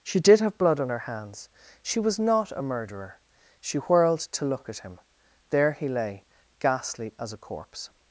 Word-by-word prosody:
She 190 - 0
did 205 +5 +9
have 215 -1 -1
blood 165 -5 +3
on 135 -2 -2
her 120 -1 -3
hands. 105 -3 -11 0.3
She 230 - -2
was 220 -1 0
not 220 -2 +2
a - - -7
murderer. 110 -7 -8 0.4
She - - -4
whirled 165 +2 +4
to 155 -2 -4
look 135 -1 -4
at 110 - -9
him. 90 -2 -17 0.5
There 150 +1 +3
he 145 -1 -6
lay, 105 -6 -5 0.3
ghastly 120 -4 -2
as 115 -2 -8
a - - -13
corpse. - - -12
135 Hz, 185 wpm, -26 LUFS, 110-175 Hz, 0.5 s, did